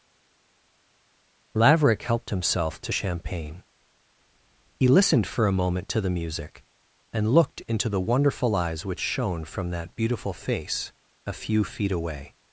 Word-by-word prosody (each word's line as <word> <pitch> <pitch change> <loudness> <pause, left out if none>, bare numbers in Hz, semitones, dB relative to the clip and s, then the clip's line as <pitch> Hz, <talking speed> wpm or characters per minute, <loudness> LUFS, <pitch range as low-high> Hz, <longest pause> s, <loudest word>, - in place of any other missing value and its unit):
Laverick 135 +1 +5
helped 115 0 -2
himself 90 -4 0
to 120 -2 -4
champagne. 85 -4 -4 1.1
He 130 - +3
listened 130 - +6
for 110 +2 +1
a 100 - +2
moment 90 -1 -1
to 110 - 0
the 95 -2 -2
music, 85 -3 -5 0.5
and 110 +1 0
looked 165 +1 +4
into 115 0 -1
the 100 -3 -1
wonderful 125 +1 +2
eyes 80 -3 -2
which 95 -2 -5
shone 90 -11 -2
from 90 +3 -5
that 85 0 -7
beautiful 115 +1 -2
face - - -3 0.3
a - - -5
few 110 -1 0
feet 100 -2 -3
away. 80 -6 -5
100 Hz, 140 wpm, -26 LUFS, 85-115 Hz, 1.1 s, listened